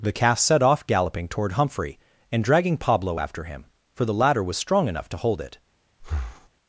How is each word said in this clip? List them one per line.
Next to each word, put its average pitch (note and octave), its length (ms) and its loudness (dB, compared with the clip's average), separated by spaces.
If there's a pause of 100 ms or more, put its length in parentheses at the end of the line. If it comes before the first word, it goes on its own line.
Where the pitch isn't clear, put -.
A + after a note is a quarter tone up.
The G#2 80 0
calf A#2+ 280 2
set D3+ 240 4
off C#3 240 2
galloping F2+ 400 0
toward G2+ 260 -4
Humphrey, G2 460 -2 (320)
and A2+ 120 0
dragging E3 340 2
Pablo F#2 420 0
after D2+ 260 -6
him, D2 220 -12 (280)
for B2 120 -2
the A2 80 -2
latter B2 280 2
was F2+ 160 -4
strong F#3+ 300 0
enough D#2+ 220 -6
to - 80 -6
hold G2+ 240 -2
it. C2+ 180 -12 (1080)